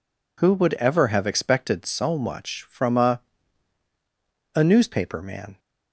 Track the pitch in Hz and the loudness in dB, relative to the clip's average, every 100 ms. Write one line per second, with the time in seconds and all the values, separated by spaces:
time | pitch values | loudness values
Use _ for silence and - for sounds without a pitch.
0 | _ _ _ _ 175 190 175 - 123 170 | _ _ _ _ 2 4 0 2 0 2
1 | 123 104 101 - - 131 - 90 - - | 2 0 -2 -4 0 0 0 -6 -6 -6
2 | 143 160 107 73 - - - - 123 123 | -4 -4 -6 -8 -12 -16 -18 -4 0 2
3 | 123 120 _ _ _ _ _ _ _ _ | 2 0 _ _ _ _ _ _ _ _
4 | _ _ _ _ _ 156 156 220 226 - | _ _ _ _ _ 0 4 4 2 -2
5 | 87 82 95 98 98 98 _ _ _ | -4 -8 -10 -12 -14 -20 _ _ _